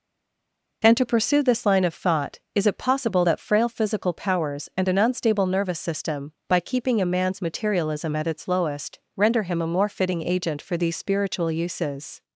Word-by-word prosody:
And 225 +1 +8
to 255 - +3
pursue 240 +5 +3
this 245 -3 +2
line 195 -2 +4
of 170 - 0
thought, 160 -6 -1 0.2
is 200 +1 +3
it 205 - +2
possible 235 -9 +1
that 170 -3 +2
frail 220 +3 +2
physical 215 -6 -2
powers 160 -7 -2
and 185 0 0
an 185 - +2
unstable 220 -2 +2
nervous 185 -2 -1
system, 150 -3 -5 0.2
by 180 - +5
keeping 250 +4 -1
a 190 - +2
man's 185 +2 0
materialism 165 -4 -2
at 155 +1 -2
its 160 -1 -4
lowest, 170 -6 -2 0.2
render 220 +3 +3
him 175 -2 -2
a 165 - -2
more 185 +5 +1
fitting 185 -4 -2
agent 175 -4 -1
for 175 +3 -4
these 170 -1 -1
spiritual 195 -4 -1
uses? 160 -3 -5
185 Hz, 180 wpm, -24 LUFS, 165-210 Hz, 0.2 s, And